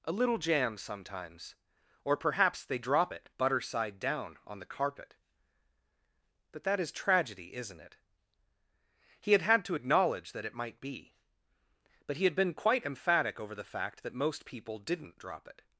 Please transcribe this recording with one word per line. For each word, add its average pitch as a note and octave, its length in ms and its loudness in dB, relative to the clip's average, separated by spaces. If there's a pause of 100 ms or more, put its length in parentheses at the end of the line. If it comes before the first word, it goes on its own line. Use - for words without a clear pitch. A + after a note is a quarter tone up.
"A - 80 -4
little A#3 280 0
jam, C3+ 380 0
sometimes. F#2 760 -10 (480)
Or C#3 140 4
perhaps F3 480 2
they C3 140 -4
drop C#3+ 340 2
it, - 260 -12
butter C3 240 2
side G#2+ 380 -4
down, A#2+ 480 -4
on G2 140 -10
the - 120 -14
carpet." - 440 -4 (1400)
"But D3+ 100 -12
that G3 160 0
is E3 140 -4
tragedy, A2+ 640 0
isn't G2+ 260 -10
it?" F2 160 -18 (1200)
He G#3 120 4
had F#3+ 100 8
had G#3 220 4
to F#3 100 -2
acknowledge C#3 640 2
that G#2+ 120 -6
it G#2 80 -6
might A#2 280 -6
be. C3+ 320 -10 (920)
But C#3+ 120 -4
he F#3 80 2
had D#3+ 100 4
been F#3 180 2
quite A#3+ 300 2
emphatic C#3+ 560 0
over G#2 160 -6
the G#2 80 -8
fact G2 380 -6
that B2 100 -6
most D3 320 -2
people A2 340 -8
didn't A2 400 -6
drop E2+ 300 -12
it. - 140 -20 (180)